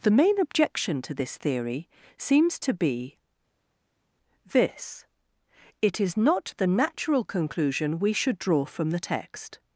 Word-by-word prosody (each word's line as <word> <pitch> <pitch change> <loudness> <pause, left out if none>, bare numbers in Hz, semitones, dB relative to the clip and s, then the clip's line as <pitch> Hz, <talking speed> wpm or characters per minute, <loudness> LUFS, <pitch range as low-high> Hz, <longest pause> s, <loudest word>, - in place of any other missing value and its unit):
The 210 - +5
main 360 - +5
objection 295 - +1
to 150 - -7
this 135 -2 -4
theory 130 +2 -3 0.3
seems 310 +5 +4
to 260 - 0
be, 135 -6 -3 1.3
this - - 0 0.8
it 210 0 +2
is 190 -1 0
not 290 +11 +2
the 190 - +1
natural 280 - +1
conclusion 155 -3 -2
we 205 +2 +2
should 250 -4 0
draw 155 -7 +1
from 155 +2 -4
the 175 +1 -1
text. 175 - -6
180 Hz, 135 wpm, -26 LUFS, -, 1.3 s, The